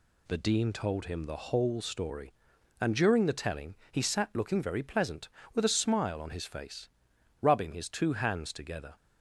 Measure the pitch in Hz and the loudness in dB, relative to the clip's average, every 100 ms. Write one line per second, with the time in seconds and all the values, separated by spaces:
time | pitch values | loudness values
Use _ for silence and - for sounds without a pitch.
0 | _ _ - 87 107 110 113 104 104 98 | _ _ -6 -2 2 2 2 0 -2 -2
1 | 90 85 78 76 - 123 123 117 - - | -2 -4 -4 -8 0 2 2 0 -4 -4
2 | 82 71 69 _ _ _ _ _ 117 113 | -4 -6 -12 _ _ _ _ _ 0 4
3 | 185 233 180 135 - 73 76 - - 139 | 6 6 4 2 -2 -2 -8 -14 -4 -2
4 | 123 - 208 117 107 190 170 98 - 226 | 0 0 0 -2 0 0 0 -2 0 0
5 | 113 78 - - - - 220 - - 220 | 0 -4 -12 -20 -4 0 2 2 2 2
6 | 117 78 78 80 - 73 71 - - _ | 0 -2 -6 -8 -8 -8 -10 -12 -16 _
7 | _ _ _ _ 143 131 85 82 - - | _ _ _ _ 4 4 2 -6 -8 -2
8 | 165 113 123 90 78 - 76 85 71 - | 0 2 0 0 -4 -10 -10 -10 -10 -18
9 | _ _ | _ _